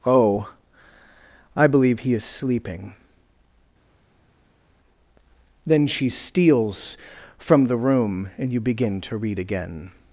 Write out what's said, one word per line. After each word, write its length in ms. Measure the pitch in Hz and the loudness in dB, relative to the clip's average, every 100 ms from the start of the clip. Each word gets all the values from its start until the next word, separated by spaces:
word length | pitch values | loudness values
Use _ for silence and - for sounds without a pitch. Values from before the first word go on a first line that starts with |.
"Oh, 440 | 123 127 110 101 104 - _ _ - _ _ _ - - _ | 4 4 4 0 -6 -18 _ _ -20 _ _ _ -20 -20 _
I 120 | - 147 | 0 2
believe 340 | 139 131 117 | 4 2 2
he 140 | 127 | -2
is 100 | 117 | -2
sleeping." 680 | - - 131 120 117 90 101 - _ _ _ _ _ _ _ _ _ _ _ _ _ _ _ _ _ _ _ _ _ _ _ _ _ _ - | -4 -6 -4 -4 -4 -12 -14 -20 _ _ _ _ _ _ _ _ _ _ _ _ _ _ _ _ _ _ _ _ _ _ _ _ _ _ 0
Then 200 | 156 143 | 2 2
she 220 | - 131 | 0 -4
steals 880 | - - - 170 131 107 98 - - - - - _ | -4 -4 2 4 4 2 -4 -12 -14 -20 -20 -20 _
from 300 | - 151 127 | 2 4 4
the 100 | 120 | 0
room, 540 | 131 135 110 92 98 - | 2 2 0 -2 -8 -6
and 140 | 131 | -4
you 60 | 123 | -2
begin 420 | 113 117 117 95 | -4 -2 -2 -4
to 160 | - 110 | -6 -6
read 200 | 110 95 | -4 -6
again. 540 | 92 98 87 82 90 _ _ | -6 -6 -6 -12 -16 _ _